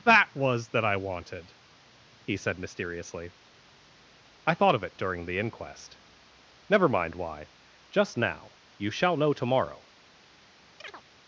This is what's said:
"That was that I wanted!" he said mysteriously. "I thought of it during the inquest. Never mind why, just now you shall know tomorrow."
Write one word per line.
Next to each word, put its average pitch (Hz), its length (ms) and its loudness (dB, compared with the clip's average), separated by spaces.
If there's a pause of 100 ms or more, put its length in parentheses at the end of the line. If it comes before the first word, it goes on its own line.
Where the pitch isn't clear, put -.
"That 208 320 6
was 127 340 0
that 113 160 2
I 101 100 2
wanted!" 92 580 -8 (720)
he 98 120 -2
said 92 200 -4
mysteriously. 87 760 -10 (1160)
"I 160 60 4
thought 185 220 4
of 101 100 -2
it 85 120 -12
during 90 300 -4
the 90 120 -4
inquest. 98 600 -8 (720)
Never 190 200 4
mind 87 260 0
why, 80 340 -10 (420)
just 196 260 0
now 101 360 -4 (260)
you 101 120 -4
shall 180 260 0
know 143 180 2
tomorrow." 120 560 -2 (1400)